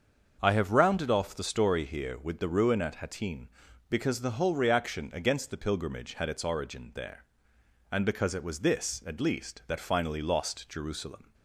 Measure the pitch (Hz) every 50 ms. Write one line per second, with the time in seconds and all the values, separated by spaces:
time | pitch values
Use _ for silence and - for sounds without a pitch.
0 | _ _ _ _ _ _ _ - - 98 101 110 101 90 107 131 165 190 202 185
1 | 156 123 113 101 98 - - - 92 - - - 107 101 90 82 73 69 80 73
2 | 67 64 64 60 69 82 85 - 98 85 85 98 113 120 117 104 87 76 - -
3 | 82 82 - - 110 98 80 65 62 - _ - - - - - _ _ 117 117
4 | - 139 123 117 123 127 110 120 180 185 165 143 127 113 117 120 120 - - 87
5 | 73 64 - 85 82 120 139 143 - - - - - 104 101 90 82 76 65 62
6 | 62 - - - 85 78 78 - - 85 82 78 71 71 - 65 62 58 - 67
7 | 62 50 - - - _ _ _ _ _ _ _ _ _ _ _ _ _ 98 98
8 | 101 107 - - 107 92 92 90 73 85 76 76 104 170 - - - - - -
9 | - 85 80 76 139 165 107 - - - - - - - 82 - - - 95 87
10 | 85 80 76 78 78 82 87 76 - - - - - - - 80 76 78 78 -
11 | - 69 - - - - _ _